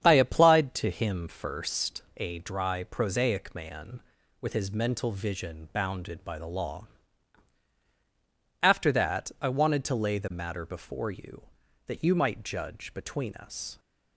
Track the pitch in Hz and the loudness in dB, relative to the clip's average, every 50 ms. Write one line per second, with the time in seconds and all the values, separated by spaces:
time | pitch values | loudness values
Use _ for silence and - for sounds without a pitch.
0 | - 170 160 135 127 - - - 165 165 160 160 147 131 - - - 104 87 - | 8 8 8 8 6 4 6 8 10 10 10 8 6 2 -4 -2 -2 -2 0 0
1 | 113 107 95 87 85 80 - - - 73 67 76 - - - - - - - - | -2 0 0 -2 -4 -8 -10 -10 -8 -8 -6 -6 -6 -6 -4 -4 -6 -6 -6 -10
2 | - - - - 107 85 87 82 - - 98 98 92 92 92 92 92 - - - | -18 -16 -10 -8 -6 -6 -6 -8 -8 -6 -4 -2 -2 0 -2 -2 -4 -6 -4 -2
3 | 117 98 92 123 127 127 104 92 - - - 85 80 80 76 78 80 87 127 131 | -2 0 0 0 2 2 0 -2 -4 -10 -12 -10 -10 -10 -12 -12 -12 -12 -14 -14
4 | - _ _ _ _ _ _ _ - 113 - 117 98 98 98 107 113 120 123 - | -16 _ _ _ _ _ _ _ -6 -4 -2 -2 -4 -2 -2 0 0 0 0 -2
5 | - 117 104 101 104 104 98 - - 85 82 78 80 - _ 104 98 92 95 92 | -2 -4 -4 -2 -4 -4 -4 -4 -6 -8 -10 -12 -14 -6 _ -2 -2 -2 -4 -6
6 | 87 87 85 80 - 85 82 78 80 82 87 92 87 76 76 87 110 - - _ | -6 -8 -10 -10 -8 -10 -8 -8 -8 -6 -4 -4 -4 -4 -6 -10 -14 -18 -20 _
7 | _ _ _ _ _ _ _ - _ _ _ _ _ _ _ _ _ _ _ _ | _ _ _ _ _ _ _ -20 _ _ _ _ _ _ _ _ _ _ _ _
8 | _ _ _ _ _ _ _ _ _ _ _ _ - 185 196 - - 156 123 123 | _ _ _ _ _ _ _ _ _ _ _ _ 6 6 6 6 4 2 4 4
9 | 92 78 87 95 - - - - - 135 131 135 151 156 151 143 - - 135 113 | 2 2 0 -2 -4 -8 -10 -4 -4 -2 2 2 2 4 2 0 0 -2 0 0
10 | 107 104 104 101 98 92 87 87 87 85 85 87 80 - 90 82 - - - - | 2 0 0 0 -2 -4 -6 -4 -6 -6 -6 -8 -8 -8 -10 -12 -10 -10 -6 -4
11 | 117 107 92 - - - - - - - - _ _ _ _ _ _ - 127 - | -4 -4 -6 -8 -12 -14 -16 -16 -18 -20 -20 _ _ _ _ _ _ -8 -6 0
12 | - 170 185 175 143 120 - 113 107 - - 90 80 73 - - - - - 98 | 2 2 4 4 2 0 -2 -4 -8 -6 -6 -6 -6 -6 -10 -14 -16 -12 -12 -12
13 | - - - 151 131 110 - - - - - - - - - - _ _ _ _ | -12 -6 -4 -4 -4 -4 -8 -12 -16 -14 -14 -12 -12 -12 -14 -18 _ _ _ _
14 | _ _ _ | _ _ _